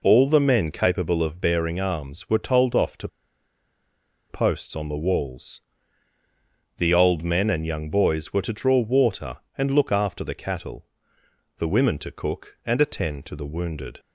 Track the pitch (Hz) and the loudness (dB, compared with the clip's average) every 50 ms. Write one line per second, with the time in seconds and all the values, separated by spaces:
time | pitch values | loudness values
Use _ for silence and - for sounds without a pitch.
0 | - - 104 123 135 139 151 147 143 139 127 110 85 78 - - - 92 92 101 | 6 6 6 6 6 6 4 4 4 4 4 4 2 0 -2 0 0 0 2 0
1 | 87 85 87 82 80 78 76 90 - 85 85 85 82 82 85 92 95 95 87 78 | 0 0 2 2 0 -2 -2 -2 -2 0 0 0 0 -2 -2 -2 -2 -2 -2 -4
2 | 73 67 69 - - _ 110 107 - - 131 127 131 123 123 117 87 - - _ | -6 -8 -10 -10 -4 _ -2 -2 0 2 2 2 2 2 2 0 0 0 -4 _
3 | - 82 _ _ _ _ _ _ _ _ _ _ _ _ _ _ _ _ _ _ | -12 -12 _ _ _ _ _ _ _ _ _ _ _ _ _ _ _ _ _ _
4 | _ _ _ _ _ _ - - 117 104 80 - - - - 80 78 76 73 76 | _ _ _ _ _ _ -4 0 0 0 0 -2 -8 -8 -8 -6 -4 -4 -4 -2
5 | 78 92 92 82 73 65 64 64 - - - - _ _ _ _ _ _ _ _ | 0 0 0 0 -2 -4 -10 -14 -14 -14 -16 -16 _ _ _ _ _ _ _ _
6 | _ _ _ _ _ _ _ _ _ _ _ _ _ _ _ - 87 82 85 87 | _ _ _ _ _ _ _ _ _ _ _ _ _ _ _ 0 2 4 6 6
7 | 92 92 87 80 85 85 85 90 101 110 90 78 80 80 80 78 78 80 98 101 | 6 4 4 0 -2 -2 0 0 0 0 0 -2 -2 -4 -4 -4 -6 -2 0 2
8 | 98 87 80 78 - - - 98 - - 107 - - 131 131 127 117 104 127 135 | 2 2 2 0 -4 -2 -4 -2 -2 -2 -6 -2 0 2 2 2 2 2 2 2
9 | 135 113 95 - - 65 58 - _ _ _ - 139 139 135 147 139 - 101 101 | 2 2 0 -4 -10 -10 -10 -12 _ _ _ -4 -2 2 2 0 2 2 0 0
10 | 104 95 - - - 73 71 - - 98 92 87 - - 58 - _ _ _ _ | 0 -2 -4 -6 -6 -6 -6 -6 -4 -6 -6 -4 -6 -10 -12 -12 _ _ _ _
11 | _ _ _ _ _ _ _ _ _ _ _ _ 82 80 87 117 139 120 78 73 | _ _ _ _ _ _ _ _ _ _ _ _ -2 2 2 2 2 2 0 -2
12 | - - - - - 76 76 - - - - _ _ 113 117 131 147 - - - | -6 -10 -10 -4 -4 -4 -4 -4 -10 -20 -20 _ _ -4 0 0 0 0 0 -2
13 | 95 78 73 71 67 - 87 71 73 73 76 85 87 85 80 69 67 62 65 - | -2 -2 -2 -6 -10 -10 -8 -8 -8 -6 -4 -4 -4 -4 -4 -6 -8 -10 -12 -16
14 | _ _ | _ _